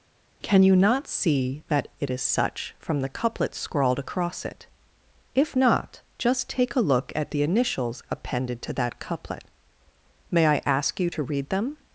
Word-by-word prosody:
Can 190 -1 +6
you 190 0 +7
not 220 +9 +4
see 140 -4 0
that 145 -2 +1
it 140 - -2
is 125 0 -2
such - - 0
from 145 -4 -2
the 135 - -2
couplet 230 - -2
scrawled 135 -3 0
across 175 +5 -4
it? - - -9 0.7
If 275 +1 +2
not, 255 -1 +2 0.2
just 255 +1 0
take 250 -1 0
a - - +4
look 135 - +1
at 150 -1 -2
the 145 - 0
initials 145 - 0
appended 125 -1 -4
to - - -5
that 120 -2 -2
couplet. - - -7 0.9
May 165 -2 +4
I 150 -1 +3
ask 140 +5 +1
you 175 -2 +1
to 165 -3 -3
read 140 0 -4
them?" 235 +11 -2
155 Hz, 170 wpm, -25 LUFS, 135-215 Hz, 0.9 s, you